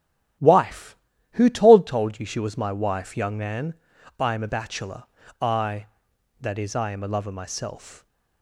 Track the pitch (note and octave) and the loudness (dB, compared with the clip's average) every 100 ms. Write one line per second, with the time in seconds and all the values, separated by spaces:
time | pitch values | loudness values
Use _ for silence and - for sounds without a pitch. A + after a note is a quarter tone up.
0 | _ _ _ _ C#3+ F3+ A#2+ - - - | _ _ _ _ 6 6 2 -12 -20 -20
1 | _ _ _ - A#3+ - G#3+ A3 - B2 | _ _ _ 2 2 6 10 10 8 -4
2 | A2 G#2+ G#2+ A#2+ G#2+ G#2+ G#2 G2 G#2 F#2+ | -4 -6 -8 -4 -4 -4 -4 -2 -2 -4
3 | F#2 - G2+ G#2 G#2 A2 D#3 - _ _ | -6 -6 -6 -4 -6 -6 -8 -12 _ _
4 | - - C3 A2+ G#2+ A2+ G#2+ - G2 G2 | -20 -4 -2 -2 -4 -6 -8 -10 -10 -12
5 | - _ - _ A#2+ A2+ G#2+ G#2 G#2 _ | -18 _ -20 _ -2 0 -2 -6 -12 _
6 | _ _ _ _ A#2 G#2 G2+ B2 G#2+ G2 | _ _ _ _ -8 -6 -6 -4 -6 -6
7 | G2+ G#2 G2+ F#2+ F#2 - A2+ - - - | -6 -6 -6 -12 -12 -10 -12 -14 -20 -20
8 | _ _ _ _ | _ _ _ _